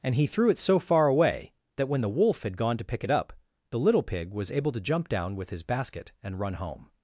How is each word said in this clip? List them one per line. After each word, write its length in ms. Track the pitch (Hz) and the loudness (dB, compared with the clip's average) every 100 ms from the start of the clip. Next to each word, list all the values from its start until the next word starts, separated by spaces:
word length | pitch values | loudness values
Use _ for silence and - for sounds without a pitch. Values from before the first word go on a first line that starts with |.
And 120 | 135 | 0
he 120 | 123 151 | 2 2
threw 220 | - 233 | 4 2
it 100 | - | 4
so 200 | - 190 | 4 2
far 280 | - 165 147 | 4 4 6
away, 460 | 135 151 67 - _ _ - | 4 4 0 -10 _ _ -4
that 100 | 135 | -2
when 140 | 139 | 0
the 80 | 107 | 0
wolf 340 | 120 220 - | 2 2 2
had 140 | 110 92 | -6 -2
gone 200 | 117 117 | -2 -2
to 60 | |
pick 200 | - 123 | -4 -6
it 80 | 101 | 0
up, 220 | 135 - - _ _ _ | 0 -2 -14 _ _ _
the 80 | 117 | 0
little 240 | 165 226 | 2 2
pig 280 | - 92 87 | 0 -4 -4
was 200 | 101 98 | -6 -4
able 200 | 143 143 | -2 -2
to 100 | 117 | -4
jump 260 | 92 165 165 | -2 -2 -2
down 280 | 95 90 98 | -2 -2 -6
with 140 | 92 | -8
his 140 | 87 | -10
basket 480 | - 123 127 85 - _ | -4 -4 -4 -8 -16 _
and 180 | 104 95 | -10 -6
run 140 | 98 | -6
home. 360 | 87 90 62 - _ | -6 -8 -10 -18 _